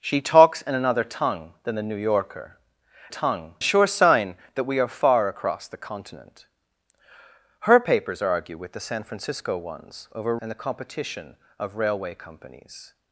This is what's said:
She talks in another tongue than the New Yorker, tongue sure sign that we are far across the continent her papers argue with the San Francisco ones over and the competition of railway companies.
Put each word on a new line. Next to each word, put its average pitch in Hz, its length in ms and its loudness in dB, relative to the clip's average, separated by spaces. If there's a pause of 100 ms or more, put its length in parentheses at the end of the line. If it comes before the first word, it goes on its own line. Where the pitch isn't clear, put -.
She - 180 -2
talks 160 420 6
in 139 140 -4
another 127 300 0
tongue 87 480 -4 (100)
than 113 120 -4
the 107 80 -4
New 107 120 -4
Yorker, 101 600 -2 (500)
tongue 87 560 -6
sure 202 240 4
sign 113 480 4 (180)
that 131 100 -2
we 131 140 -2
are 123 100 2
far 120 400 4
across 87 380 -4
the - 120 -16
continent - 680 -14 (1200)
her 233 140 8
papers 110 420 0
argue 87 340 -2
with 90 180 -12
the 107 60 -10
San 110 220 -6
Francisco 107 560 -8
ones - 560 -12
over 117 260 -2
and 113 120 -10
the 107 40 -8
competition 123 840 -10 (220)
of 101 160 -6
railway 104 380 -2
companies. - 800 -20 (180)